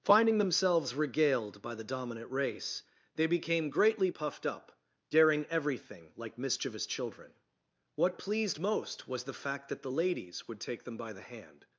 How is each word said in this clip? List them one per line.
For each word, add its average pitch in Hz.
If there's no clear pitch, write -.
Finding 220
themselves 170
regaled 131
by 117
the 110
dominant 117
race, 131
they 160
became 165
greatly 196
puffed 156
up, 107
daring 151
everything 127
like 113
mischievous 120
children. 107
What 180
pleased 208
most 175
was 127
the 135
fact -
that 139
the 135
ladies 135
would 110
take 120
them 117
by 110
the 95
hand. 85